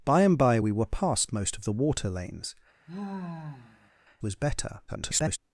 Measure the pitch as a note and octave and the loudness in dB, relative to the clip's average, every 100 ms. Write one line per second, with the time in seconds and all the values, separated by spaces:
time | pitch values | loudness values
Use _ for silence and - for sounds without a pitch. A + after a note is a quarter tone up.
0 | - D#3 G3 D#3+ C3 A2+ G#2+ G#2 A2+ - | 4 6 6 6 6 6 2 0 0 0
1 | F#3 G#2+ - G#2+ G2 - G#2+ G#2 D3+ - | 0 0 -2 -2 -4 -4 -4 0 0 0
2 | G#2 F2+ F2+ - - - _ _ - F#3 | -2 -4 -8 -10 -12 -14 _ _ -14 -10
3 | G3+ G3 F3 E3 D3+ C3+ A2+ _ _ _ | -8 -8 -8 -10 -12 -14 -20 _ _ _
4 | _ _ G#2+ G2+ C#3+ - - - - G2 | _ _ -8 -4 -4 -2 -6 -12 -12 -10
5 | - - D#3 - _ | -4 -2 -2 -4 _